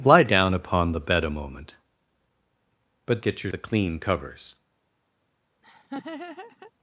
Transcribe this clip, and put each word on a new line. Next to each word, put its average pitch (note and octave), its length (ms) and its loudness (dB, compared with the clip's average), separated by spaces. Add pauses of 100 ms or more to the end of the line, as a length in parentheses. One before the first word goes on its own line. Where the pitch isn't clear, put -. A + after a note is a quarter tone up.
Lie D3+ 200 8
down F#2+ 300 4
upon F2+ 380 0
the E2 80 -2
bed E2 240 0
a D#2 60 -4
moment D2 460 -12 (1300)
but A2+ 180 -2
get - 220 -4
your G2 100 -6
the - 80 -10
clean F#2+ 400 -2
covers." D2 580 -6 (2250)